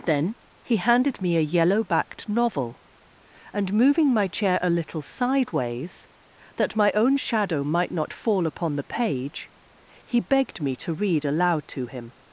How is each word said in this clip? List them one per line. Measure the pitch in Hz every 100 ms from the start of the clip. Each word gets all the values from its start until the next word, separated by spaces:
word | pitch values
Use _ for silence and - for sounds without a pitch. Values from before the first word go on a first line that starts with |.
Then | - 147 170 233 _ _
he | - 220
handed | 220 240 254 -
me | 185 170
a |
yellow | 151 170 170 208
backed | 220 165 - - -
novel, | 214 240 147 120 - - _ _ _ - - -
and | 202 190
moving | 208 262 285 294
my | 233 190
chair | - 202 180
a | 180
little | 170 160 160
sideways, | - - 247 269 254 156 123 120 175 - - _ _ - - -
that | 208
my | 214 208
own | 208 247 277
shadow | - 226 196 151
might | 143 170 175
not | 175 147
fall | - - 196 165
upon | - 165
the | 143
page, | - - 233 131 135 - - _ - _ - -
he | - 240
begged | 180 269 254 -
me | 143 127
to | -
read | 160 202 160
aloud | 143 151 180 160 -
to | - 120
him. | 127 117 - _